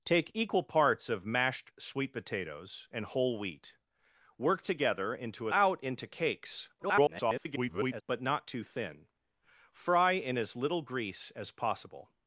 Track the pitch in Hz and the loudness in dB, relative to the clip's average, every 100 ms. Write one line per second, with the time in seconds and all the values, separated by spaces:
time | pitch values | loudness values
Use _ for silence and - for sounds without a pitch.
0 | - 170 156 220 226 196 151 156 143 113 | 4 2 4 -4 2 0 2 6 6 4
1 | - 107 98 123 127 123 - - - - | 0 -2 0 2 2 0 -12 -14 -6 -4
2 | 135 120 - 104 80 73 92 - - 117 | -4 -6 -4 -4 -4 -8 -12 -14 -10 -8
3 | 104 131 127 110 101 71 - _ _ _ | -4 0 0 0 -6 -8 -20 _ _ _
4 | _ _ _ - 135 185 - 156 131 95 | _ _ _ -2 0 0 -2 2 2 2
5 | 98 120 120 - 113 180 143 180 131 127 | -2 -2 -6 -4 0 4 4 2 -4 -6
6 | - - 160 98 - - - _ 190 208 | -10 -2 -2 -2 -6 -8 -10 _ 2 4
7 | 147 - 117 117 - 127 123 90 127 139 | 4 4 -2 -2 -4 -2 -2 0 -2 -2
8 | - 123 127 143 - 123 107 127 95 73 | -4 -2 0 -2 -2 -8 -6 -6 -6 -8
9 | 76 _ _ _ _ _ _ - - 175 | _ _ _ _ _ _ _ -8 2 4
10 | 180 185 131 123 107 120 143 170 117 127 | 4 2 0 -2 -2 -2 -2 -2 -2 -4
11 | 104 90 - - 101 - 113 98 - 73 | -4 -6 -12 -8 -10 -2 -2 -2 -6 -16
12 | - _ | -18 _